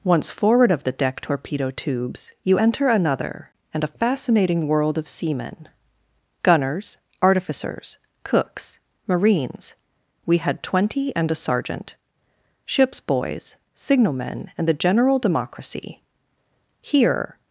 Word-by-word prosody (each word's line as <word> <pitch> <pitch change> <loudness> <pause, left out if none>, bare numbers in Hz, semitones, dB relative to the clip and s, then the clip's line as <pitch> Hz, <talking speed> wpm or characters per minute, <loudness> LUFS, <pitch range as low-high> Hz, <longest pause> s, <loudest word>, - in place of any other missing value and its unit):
Once 175 -6 +2
forward 235 +1 +5
of 150 -5 0
the 130 - -1
deck 130 0 -2
torpedo 140 -1 -3
tubes 130 -2 -5
you 190 0 +4
enter 230 +7 +3
another 175 - 0 0.2
and 155 0 -3
a 150 0 -3
fascinating 220 - +1
world 155 +1 +1
of 160 0 -4
seamen 150 -6 -5 0.7
gunners, 165 +3 +2 0.2
artificers, 185 0 +1 0.3
cooks, - - -2 0.3
Marines 180 - +1 0.5
(we 170 0 +4
had 170 - -3
twenty 225 +9 0
and 165 -1 0
a - - +1
sergeant), - - -4 0.7
ship's 265 -2 +2
boys, - - -3 0.2
signalmen, 225 - 0
and 165 - -2
the 160 - +4
general 230 - +3
democracy. 260 - -3 0.8
Here 280 -5 +1
175 Hz, 115 wpm, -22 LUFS, 150-225 Hz, 0.8 s, forward